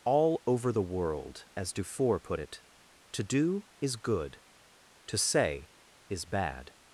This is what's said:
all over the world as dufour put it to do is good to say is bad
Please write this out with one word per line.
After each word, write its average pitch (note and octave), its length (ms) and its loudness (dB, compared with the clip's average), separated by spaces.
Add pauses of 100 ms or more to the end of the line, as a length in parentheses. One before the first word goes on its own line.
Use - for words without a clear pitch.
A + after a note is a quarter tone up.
all D#3 440 4
over B2 240 2
the A2 120 2
world E2 640 -2 (100)
as F#2+ 200 -6
dufour G#2 460 0
put E2+ 220 -4
it - 280 -10 (480)
to A#2 100 -4
do D#3+ 420 0 (140)
is C3+ 160 -2
good F2 480 -4 (640)
to A2 100 -4
say D#2 540 0 (380)
is F#2 160 -6
bad C#2+ 500 -4 (180)